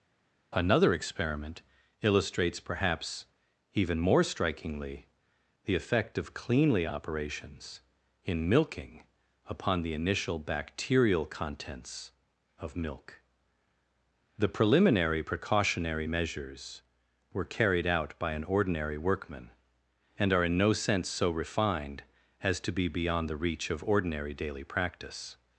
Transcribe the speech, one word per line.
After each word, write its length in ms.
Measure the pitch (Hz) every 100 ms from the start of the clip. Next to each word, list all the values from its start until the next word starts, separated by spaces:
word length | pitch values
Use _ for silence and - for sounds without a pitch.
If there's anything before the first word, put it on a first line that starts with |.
| _ _ _ _ _ 92
Another 380 | 90 135 175
experiment 680 | 85 - - 80 76 78 80 _ _ _ _
illustrates 560 | 107 98 - - 87 -
perhaps 680 | - 87 95 82 - - - _ _ _ _
even 240 | - 87 82
more 240 | 90 143
strikingly 880 | 175 - 85 73 82 73 71 69 - _ _ _ _ _ -
the 80 |
effect 420 | 87 - 120 - -
of 200 | 82 -
cleanly 500 | - 123 156 104 82
operations 960 | 76 - 78 73 - 73 73 - - _ _ _ _
in 240 | - 82 82
milking 560 | 127 156 - 67 - - _ _ _ -
upon 340 | - - 90
the 120 | 82
initial 440 | 78 87 98 - 82
bacterial 880 | 76 76 73 - - 131 117 87 73
contents 840 | - 78 71 - 65 62 - - _ _ _ _ _
of 160 | 80 87
milk. 460 | 80 69 - - _ _ _ _ _ _ _ _ _ _ _ -
The 100 | 101
preliminary 760 | - 107 147 202 104 82 80
precautionary 840 | 78 87 - 104 98 - 85 78 78
measures 760 | 82 82 76 67 67 - - _ _ _ _ _
were 140 | 101 87
carried 400 | - 107 90 85
out 320 | 85 76 -
by 140 | 82
an 120 | 78
ordinary 540 | 80 98 95 82 76 76
workman, 540 | 85 95 - 69 60 _ _ _ _ _ _ -
and 160 | 101
are 100 | 92
in 140 | 87 87
no 160 | 104
sense 340 | 104 - 98 85
so 220 | - 92
refined 720 | 82 78 - 107 85 71 69 - _ _ _
as 180 | 98 90
to 120 | -
be 160 | 92 90
beyond 420 | 85 85 85 80
the 60 | 76
reach 340 | 85 80 -
of 140 | 78
ordinary 500 | 110 104 90 76 73
daily 300 | 73 78 69
practice. 720 | 69 98 90 - - - - - _